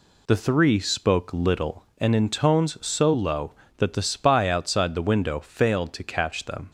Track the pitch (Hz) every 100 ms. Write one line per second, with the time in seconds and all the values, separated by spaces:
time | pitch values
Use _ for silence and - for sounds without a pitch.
0 | _ _ - 110 - 131 165 104 - -
1 | - 92 - 87 87 87 78 - _ _
2 | 113 113 107 - 151 156 160 - - -
3 | 151 147 90 76 76 _ _ _ 101 -
4 | - - 143 135 95 87 - 104 90 82
5 | 85 107 82 73 - - 117 101 85 -
6 | - - 80 - - - 95